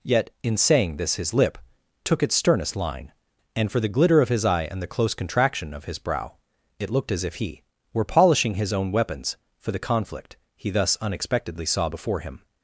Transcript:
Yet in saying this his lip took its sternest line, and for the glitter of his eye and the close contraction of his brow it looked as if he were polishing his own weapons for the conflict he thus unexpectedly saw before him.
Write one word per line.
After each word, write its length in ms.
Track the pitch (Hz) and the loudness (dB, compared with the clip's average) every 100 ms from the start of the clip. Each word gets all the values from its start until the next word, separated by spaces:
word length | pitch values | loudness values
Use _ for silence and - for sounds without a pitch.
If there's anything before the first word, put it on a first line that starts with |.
Yet 280 | - 120 - _ | 4 2 2 _
in 160 | 120 107 | -2 0
saying 400 | - 147 90 76 | 4 4 4 -2
this 180 | 82 | -4
his 180 | - 82 | -2 -2
lip 240 | 120 107 - - _ _ _ | 2 2 0 -20 _ _ _
took 200 | - 165 | -2 0
its 100 | 127 | 2
sternest 400 | - - 127 76 | 2 2 2 0
line, 360 | 98 85 67 69 _ _ _ _ | -4 -4 -6 -14 _ _ _ _
and 160 | - 107 | -4 -2
for 80 | 127 | 0
the 80 | 107 | 0
glitter 320 | 101 170 160 | 2 6 6
of 100 | 123 | 4
his 140 | 120 | 2
eye 200 | 104 87 | 2 0
and 180 | 80 92 | -2 -6
the 60 | 87 | -6
close 260 | - 113 | -2 -2
contraction 600 | - 90 - 131 - 78 | -2 -2 0 0 0 -10
of 120 | 76 | -10
his 140 | - 80 | -10 -8
brow 380 | - 71 55 _ _ _ _ _ | -4 -4 -6 _ _ _ _ _
it 100 | 101 | -2
looked 220 | 127 - | -2 -2
as 120 | 92 | -4
if 120 | 90 | -4
he 260 | - 95 64 _ _ _ | -4 -8 -8 _ _ _
were 120 | 113 | -4
polishing 500 | 107 165 180 147 113 | 2 6 6 4 0
his 180 | 98 98 | -2 -2
own 180 | 98 95 | -2 0
weapons 460 | 104 113 71 - - _ _ | 0 -2 -4 -8 -10 _ _
for 120 | - | -6
the 80 | 95 | -6
conflict 580 | - 117 101 67 - - _ | -2 -2 -2 -10 -14 -20 _
he 140 | _ 104 | _ -2
thus 260 | 98 95 - | 0 0 0
unexpectedly 640 | 107 90 - 120 - 82 | -4 -6 -2 -2 -2 -6
saw 240 | 82 - 82 | -4 -2 -2
before 340 | 82 - 92 | -4 -4 -4
him. 200 | 80 69 _ _ | -6 -14 _ _